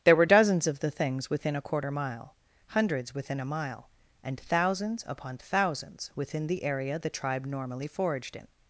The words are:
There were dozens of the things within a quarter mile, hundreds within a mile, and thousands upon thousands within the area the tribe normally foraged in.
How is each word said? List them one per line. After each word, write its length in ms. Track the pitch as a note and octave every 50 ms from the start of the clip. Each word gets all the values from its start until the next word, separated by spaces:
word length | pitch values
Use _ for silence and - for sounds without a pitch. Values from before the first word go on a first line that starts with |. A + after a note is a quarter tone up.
| _
There 120 | E3+ E3
were 100 | D#3
dozens 440 | E3+ D#3+ F#3+ G#3+ A3 G#3 F#3+ E3+ -
of 120 | D#3+ C#3+ C#3
the 120 | - D3+
things 380 | - - D#3+ C3+ C3 C3 C3 -
within 280 | D3+ D3 - D3+ C#3+
a 40 | C#3+
quarter 300 | - - D#3+ D3 C#3 C#3
mile, 440 | C#3+ C#3+ C#3+ C3 A#2 A2+ - - _ _ _ _ _ _ _ _
hundreds 440 | - A3 A3 G3 D#3 C3 B2 -
within 280 | - C#3 C3+ - C#3 C#3
a 40 | C3
mile, 440 | C3+ D3 D#3+ D3+ C3+ A#2+ G#2 - - _ _ _ _ _ _
and 160 | - B2+ A#2+ -
thousands 640 | - - F3 E3+ F3 F#3 F#3+ F#3 G3+ G#3+ A3+ A3+ -
upon 320 | - C#3 - - C3+ B2+ B2
thousands 720 | - - - G3 G3+ F3+ D3 - - - - - - - _
within 320 | C#3 C#3+ - - D#3 D#3
the 160 | D3+ F#3 F3+
area 360 | - C#3+ C#3 C3+ C3+ C3+ C#3+ E3
the 100 | - D#3
tribe 360 | - - - C3+ C3 C3+ C3
normally 440 | C#3 C#3 C3+ C3 B2+ B2 B2+ C#3 D#3
foraged 480 | - - F#3+ F3 D3 B2+ A#2 - -
in. 140 | A#2 A2 - _ _ _